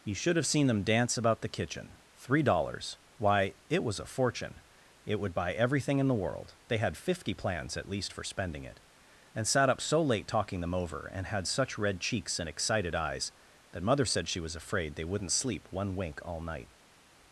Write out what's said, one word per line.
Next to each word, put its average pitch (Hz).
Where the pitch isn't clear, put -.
You 104
should 170
have 160
seen 147
them 110
dance 113
about 113
the -
kitchen! -
Three 143
dollars! 82
Why, 101
it 170
was 110
a -
fortune! -
It 104
would 95
buy 90
everything 127
in 135
the 135
world! 67
They 113
had 101
fifty 175
plans, 82
at -
least, 98
for -
spending 82
it; 60
and 110
sat 139
up 120
so 156
late 120
talking 101
them 87
over, 85
and 92
had 98
such -
red 101
cheeks -
and 82
excited 90
eyes, 73
that 85
Mother 131
said 90
she -
was 80
afraid 80
they 80
wouldn't 92
sleep -
one 95
wink 90
all 82
night. 80